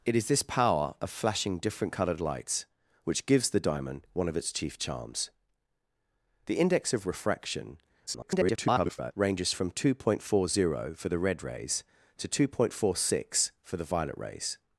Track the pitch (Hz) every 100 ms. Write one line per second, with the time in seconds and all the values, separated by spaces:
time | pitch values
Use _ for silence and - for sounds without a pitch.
0 | - 117 - 143 - - 120 80 73 -
1 | - - 113 101 104 87 107 - 95 -
2 | 90 82 80 65 - - - _ _ _
3 | - 80 - 135 - 101 85 73 67 69
4 | - 87 87 78 - - 78 - - 64
5 | 57 58 - _ _ _ _ _ _ _
6 | _ _ _ _ - 104 180 180 - 113
7 | 95 - 104 95 - 78 - 69 _ _
8 | - - - 185 185 110 - 120 90 -
9 | 62 - 98 92 90 - 90 - 143 127
10 | - 104 - 101 90 101 87 67 65 78
11 | 90 85 95 80 67 60 58 - - _
12 | _ - 101 - 139 - 110 - 101 87
13 | - 82 - - - _ - 90 80 87
14 | 76 - 53 50 - - _